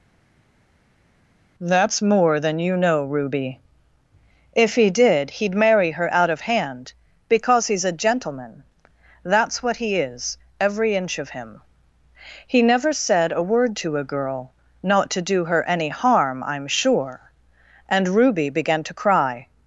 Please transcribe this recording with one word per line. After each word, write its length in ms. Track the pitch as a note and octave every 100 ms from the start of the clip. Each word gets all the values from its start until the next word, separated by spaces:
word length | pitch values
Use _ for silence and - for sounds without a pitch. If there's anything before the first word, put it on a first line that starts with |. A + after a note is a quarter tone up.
| _ _ _ _ _ _ _ _ _ _ _ _ _ _ _ _
"That's 440 | F3 F3+ G3+ -
more 360 | G#3 G3+ E3 D3+
than 200 | D#3 D#3+
you 180 | F3 F#3
know, 260 | F3+ D#3
Ruby." 560 | C#3 D3 C#3 C#3 C3 B2+ _ _ _ _ _ _ _ _ _
"If 220 | - A3 B3
he 160 | G#3
did 400 | F#3 A#3+ D3+ C#3
he'd 240 | - G#3 G3
marry 340 | A3 A3 E3+
her 180 | D#3 E3+
out 160 | F3 F3
of 120 | D#3
hand, 520 | - A#3 C#3+ B2+ C3 _ _ _ _
because 380 | A3+ - B3 A3+
he's 180 | G3
a 80 | F#3
gentleman. 720 | E3+ G#3+ B3+ D#3+ C3+ A#2+ C#3 _ _ _ _ _ _
That's 400 | F3 G#3 G3 -
what 140 | B3 A3+
he 220 | A3+ F#3+
is, 380 | C3 A#2+ - - _ _
every 360 | G3+ G#3 A3+ G3
inch 220 | F3+ -
of 120 | C#3
him. 320 | B2+ A2 G#2 _ _ _ _ _ _ - - _
He 160 | B3
never 320 | A#3 A#3+ D4+
said 380 | C#4+ - F#3 E3
a 100 | D#3+
word 340 | F3 A#3 B3 G#3
to 200 | E3 D3
a 60 |
girl, 480 | C#3 C#3+ C3+ C3 B2+ _ _ _
not 260 | F#3 G3+ -
to 120 | F#3+
do 220 | E3+ F#3+ E3
her 180 | E3+
any 260 | - F3 D#3
harm, 540 | - B3 A3 C#3 C3
I'm 240 | C#3 C#3+ C#3+
sure," 640 | - C4 G#3+ C3+ B2+ _ _ _ _ _ _ -
and 180 | G3 F#3
Ruby 420 | G3 C4 F#3+ C#3+
began 340 | D3 E3 D#3
to 100 | D#3
cry. 540 | E3 G#3 F#3 C3+ A#2+ - _